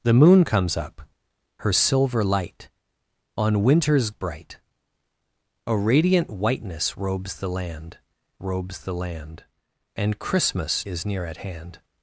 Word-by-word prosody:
The 120 -1 +3
moon 175 +8 +9
comes 95 - 0
up, - - -8 0.5
her 105 - -2
silver 130 +2 +3
light 100 -2 -3 0.7
On 105 -1 +1
winter's 140 -1 +3
bright; 85 -7 -10 1.1
A 115 -2 0
radiant 155 - +3
whiteness 100 -4 -3
robes 95 -2 -5
the 95 - -6
land 85 -3 -8 0.4
robes 95 -1 -6
the 95 - -7
land, 80 -3 -9 0.5
And 105 0 -2
Christmas 95 - 0
is 90 -1 -6
near 95 -4 -4
at 80 +4 -11
hand. 85 -3 -11
95 Hz, 125 wpm, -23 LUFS, 90-115 Hz, 1.1 s, moon